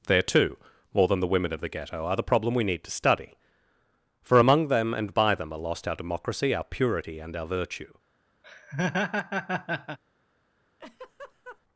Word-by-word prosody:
There - - +5
too, - - +3 0.4
more 95 -2 +5
than 100 -1 +1
the 90 - 0
women 90 -2 0
of 80 - -6
the - - -5
Ghetto, 80 0 -7
are 90 +2 0
the - - -2
problem 120 +1 +1
we 125 -2 +2
need 90 -5 -2
to - - -12
study; - - +1 0.8
for 125 - +6
among 135 +6 +7
them 115 -4 +1
and 105 -2 -4
by 110 -2 +4
them 80 -3 -9
are 80 - -8
lost 85 +2 -5
our 85 - -4
democracy, 85 -1 -2
our - - -3
purity 80 -1 -3
and 80 +2 -12
our 80 -2 -6
virtue. 90 0 -6
90 Hz, 160 wpm, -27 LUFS, 85-110 Hz, 0.8 s, among